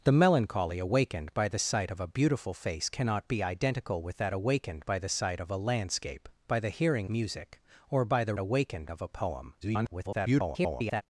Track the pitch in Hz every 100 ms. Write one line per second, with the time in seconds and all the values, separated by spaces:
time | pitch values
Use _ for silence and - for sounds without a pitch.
0 | - 143 185 160 104 101 87 87 92 131
1 | 131 87 76 - 107 101 - 117 92 90
2 | 87 - 151 139 - 90 - 80 - -
3 | 120 104 - 110 92 90 135 127 - 87
4 | 85 - 101 95 107 139 - 78 - 95
5 | 92 - 98 87 87 98 107 120 92 -
6 | - - - _ - 120 107 - 165 127
7 | 95 113 107 - 78 - _ - _ 135
8 | 113 123 110 101 95 131 139 87 78 85
9 | 90 - 95 67 - - 101 110 113 87
10 | 95 104 104 135 87 71 180 67 107 110
11 | -